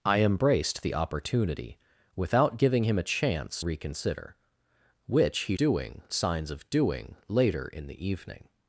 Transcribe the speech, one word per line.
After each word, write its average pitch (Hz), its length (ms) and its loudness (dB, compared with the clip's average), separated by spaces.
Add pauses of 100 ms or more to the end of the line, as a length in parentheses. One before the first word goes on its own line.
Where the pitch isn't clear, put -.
I 101 200 4
embraced 104 580 2
the 80 140 -2
opportunity 78 800 -2 (380)
without 117 420 2
giving 123 280 4
him 110 120 2
a 87 60 0
chance 82 580 -2
reconsider - 760 -6 (720)
which 113 360 2
he - 160 -2
doing 87 540 0
signs 82 380 -2
of 71 220 -10
doing 85 440 0 (120)
later 101 400 0
in 73 180 -10
the 73 220 -8
evening. - 420 -8 (180)